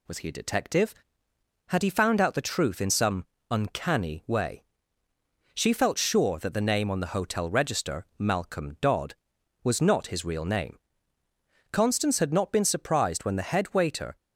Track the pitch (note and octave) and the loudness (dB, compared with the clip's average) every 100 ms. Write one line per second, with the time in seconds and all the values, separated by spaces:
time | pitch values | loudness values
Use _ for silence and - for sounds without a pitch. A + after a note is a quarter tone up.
0 | - E2+ D#2+ - - G2+ - E3 A3 - | -12 -10 -8 -8 -4 -4 0 0 0 -4
1 | _ _ _ _ _ _ _ F3+ G3 - | _ _ _ _ _ _ _ 0 0 2
2 | A3 G#3+ F#3 - - - C#3 F2+ G2 - | 2 4 2 0 -4 0 0 0 0 2
3 | G#2+ F#2+ - _ _ A2+ G#2 - - C#3 | 2 0 -8 _ _ -2 -2 -4 -2 -2
4 | E2 D#2 - A2+ E2 - _ _ _ _ | -2 -8 -2 -2 -2 -8 _ _ _ _
5 | _ _ _ _ _ - A3+ A#3 B3 - | _ _ _ _ _ -2 0 2 0 2
6 | - G#3+ A#2+ D#2+ G2 A2 G#2 G#2 G#2 F#2+ | 0 2 2 0 -4 -2 0 2 0 -2
7 | F2+ G2+ F2+ - E2+ A2+ C#3+ - - D2 | -2 -4 -4 -4 0 0 0 -4 -4 -8
8 | - _ G#2 F2+ E2+ - C#2+ D2+ C#3 G#2 | -10 _ 0 0 -4 -8 -10 0 2 2
9 | D2 - _ _ _ _ B2+ A#2 E3+ D3+ | -2 -14 _ _ _ _ -2 2 4 2
10 | - F2 E2+ D#2+ E2+ G#2 C#2+ - _ _ | 0 -6 -4 -4 -2 -2 -4 -12 _ _
11 | _ _ _ _ _ _ _ - A#3 B3 | _ _ _ _ _ _ _ 2 2 2
12 | D4+ B3+ D3+ E3+ G3+ G#3+ G3+ - - D#3 | 0 0 2 2 2 2 2 -2 0 2
13 | G2+ - G#2 F#2+ - F3+ G3 G3 E3+ - | 2 0 -2 -2 0 -2 2 0 0 -2
14 | B1 - _ | -10 -12 _